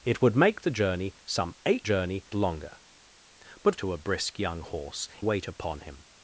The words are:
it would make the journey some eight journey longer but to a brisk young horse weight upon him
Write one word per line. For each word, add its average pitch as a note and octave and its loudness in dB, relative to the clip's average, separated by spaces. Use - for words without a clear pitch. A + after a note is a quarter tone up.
it - 0
would A#2 6
make F#3 6
the E3+ 0
journey F#2+ 0
some E2+ -4
eight A#3 0
journey F#2+ 0
longer E2+ -2
but - 2
to F#2+ -2
a E2+ -4
brisk E2+ -2
young E2+ -2
horse D2+ -8
weight G#2 0
upon D#2+ -8
him C#2 -16